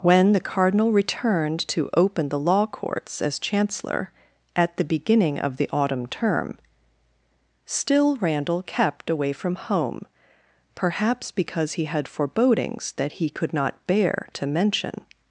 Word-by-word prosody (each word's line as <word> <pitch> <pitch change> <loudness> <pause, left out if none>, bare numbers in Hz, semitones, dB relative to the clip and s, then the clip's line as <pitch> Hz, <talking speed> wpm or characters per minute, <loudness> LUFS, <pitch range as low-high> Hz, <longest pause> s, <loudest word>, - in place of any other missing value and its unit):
When 185 +2 +7
the 200 - +5
Cardinal 195 +5 +2
returned 195 -6 +1
to 155 - -1
open 170 -3 +3
the 145 0 -1
law 185 +8 +3
courts 215 - -7
as 145 -2 -1
Chancellor 205 -2 -2 0.4
at 170 -1 +2
the - - +2
beginning 160 0 +2
of 140 -2 -3
the 145 - 0
autumn 135 -4 -1
term, 225 - -1 1.1
still 290 0 +3
Randall 170 - -1
kept 145 -3 -1
away 145 -3 0
from 175 +6 -3
home, 180 - -2 0.7
perhaps 210 +7 -1
because 160 -4 -2
he 165 -3 -2
had 150 -3 -3
forebodings 230 - 0
that 140 +2 -2
he 165 -5 -2
could 160 +2 -4
not 140 -3 -2
bear 190 0 +1
to 140 - -4
mention. 185 +8 0
175 Hz, 140 wpm, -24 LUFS, 150-205 Hz, 1.1 s, When